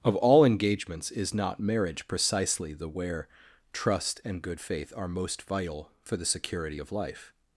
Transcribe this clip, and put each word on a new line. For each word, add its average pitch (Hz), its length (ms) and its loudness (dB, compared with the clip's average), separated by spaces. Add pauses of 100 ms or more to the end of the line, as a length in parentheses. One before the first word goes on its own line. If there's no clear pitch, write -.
Of 110 120 6
all 131 280 8
engagements, 104 680 2
is 98 200 -2
not 98 280 -2
marriage 104 480 -2
precisely 90 680 0
the 82 160 -8
where 85 380 -4 (440)
trust - 540 0
and 95 160 -6
good 85 180 -6
faith 76 380 -6
are 92 140 -6
most 90 320 -4
vital 85 500 -6 (100)
for - 140 -4
the 87 100 -6
security 78 540 -4
of 73 140 -8
life 92 400 -6 (240)